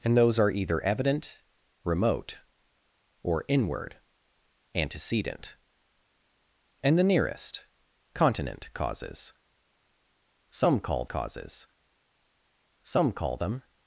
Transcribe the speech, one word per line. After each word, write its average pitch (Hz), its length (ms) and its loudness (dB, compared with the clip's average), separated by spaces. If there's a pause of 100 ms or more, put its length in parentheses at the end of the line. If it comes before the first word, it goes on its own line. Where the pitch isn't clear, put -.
And 117 140 4
those 117 220 6
are 104 100 6
either 87 340 0
evident, 131 580 0 (420)
remote, 87 560 0 (840)
or 82 240 0
inward, 95 500 -2 (760)
antecedent, - 800 -4 (1300)
and 147 160 4
the 180 60 4
nearest: 156 640 0 (460)
continent 76 600 0
causes - 600 -6 (1160)
some 156 300 2
call 65 280 -2
causes 53 600 -8 (1160)
some 147 300 0
call 67 260 -4
them. 107 260 -4 (240)